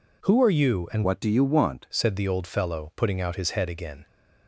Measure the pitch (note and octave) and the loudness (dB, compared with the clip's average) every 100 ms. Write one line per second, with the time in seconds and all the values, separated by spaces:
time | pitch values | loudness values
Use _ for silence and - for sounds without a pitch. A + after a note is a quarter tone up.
0 | _ _ - A#3 A#3+ D#3 C#3 G2 F2 A2 | _ _ 2 4 4 4 2 2 -2 0
1 | F#2+ F#2+ A2 A2 C#3 D#3 F#2 C2 - - | 0 0 2 2 2 2 0 -4 -10 -2
2 | A2+ G2 G2 F#2 F2 - F2+ D#2+ D#2 - | -2 0 -2 -2 -2 -4 -2 -4 -8 -4
3 | A2 F#2 F2+ F2 F2+ - F2 E2+ E2 C#2+ | -2 0 -4 -4 -4 -2 -4 -6 -10 -12
4 | - _ _ _ | -20 _ _ _